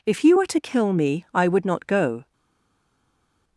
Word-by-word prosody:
"If 215 +7 -3
you 345 +5 +7
were 385 - +2
to 325 -3 -3
kill 220 -9 -1
me, 155 +1 -2
I 180 -1 +2
would 195 +2 0
not 175 -3 -4
go. 140 -12 -2
195 Hz, 170 wpm, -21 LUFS, 170-240 Hz, -, you